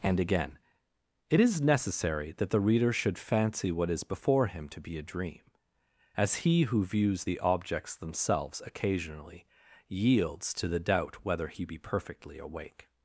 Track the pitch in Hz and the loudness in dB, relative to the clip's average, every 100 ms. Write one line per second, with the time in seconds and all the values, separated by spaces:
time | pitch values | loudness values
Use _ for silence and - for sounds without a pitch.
0 | 98 92 87 92 69 - _ _ _ _ | 4 2 2 2 0 -8 _ _ _ _
1 | _ _ _ 160 240 175 143 143 - - | _ _ _ 4 6 4 2 2 0 -2
2 | 85 78 76 - 98 107 101 117 120 120 | -2 -2 -4 -4 0 4 4 4 4 2
3 | 107 87 - 113 110 - 95 85 85 82 | -2 -4 0 2 2 0 -2 0 0 -2
4 | - 95 - 135 113 82 76 - 78 80 | -4 -2 2 2 2 -2 -12 -12 -10 -10
5 | 78 87 90 73 _ _ _ _ _ _ | -8 -6 -6 -8 _ _ _ _ _ _
6 | _ - 104 - 170 170 131 113 90 104 | _ -2 -2 2 2 4 4 2 0 2
7 | 104 92 - 87 90 90 - 80 - - | 2 0 -2 0 2 0 0 -6 -6 -12
8 | 82 82 - 82 73 - - - 101 95 | -10 -4 0 0 -2 -10 -14 -4 -2 0
9 | 82 76 73 85 _ _ - - _ 92 | -4 -12 -14 -18 _ _ -20 -20 _ 0
10 | 113 123 82 73 - - 87 85 85 92 | 4 4 2 -4 -8 -4 -2 -2 2 0
11 | 76 - 98 82 80 - 85 80 - 101 | 0 -8 -4 -2 -4 -6 -8 -8 -4 -4
12 | - 71 73 76 76 - - - _ _ | -4 -14 -14 -14 -12 -12 -12 -18 _ _